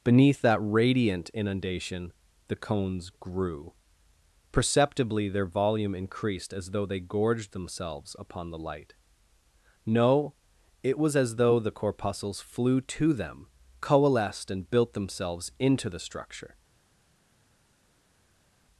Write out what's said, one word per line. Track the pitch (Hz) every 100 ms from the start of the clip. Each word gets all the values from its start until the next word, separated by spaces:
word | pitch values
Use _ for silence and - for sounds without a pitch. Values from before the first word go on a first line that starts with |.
Beneath | - 123 139 135
that | 120 107
radiant | 104 110 123 127 113 90 80
inundation | 110 101 95 95 87 - 92 87 _ _ _ -
the | 107
cones | - 104 95 92 90 _
grew. | 92 90 90 76 85 _ _ _ _ _ _ _ _
Perceptibly | - - 143 143 - 117 107 101
their | 101 95
volume | 95 104 110 104
increased | 92 95 - 110 90 -
as | 95 92
though | 101 98
they | 95
gorged | 90 104 110 117 104
themselves | 98 87 - 87 76 - -
upon | - 92 85
the | 82
light. | 80 78 80 - _ _ _ _ _ _ _ _
No | - 113 120 143 143 _ _ _ _ _
it | 127 135
was | 156 139
as | 123
though | 113 120 120
the | 107
corpuscles | - 104 - 101 98 104 92
flew | - - 123 131
to | 127 - 156
them, | 127 80 64 82 _ _ _
coalesced | - 143 143 123 101 - -
and | 95 90
built | 120 117
themselves | 104 98 - 90 87 - _
into | 131 131 113
the | 85
structure. | - 78 - - - _ _ _ _ _ _ _ _ _ _ _ _ _ _ _ _ _ _ _ _ _ _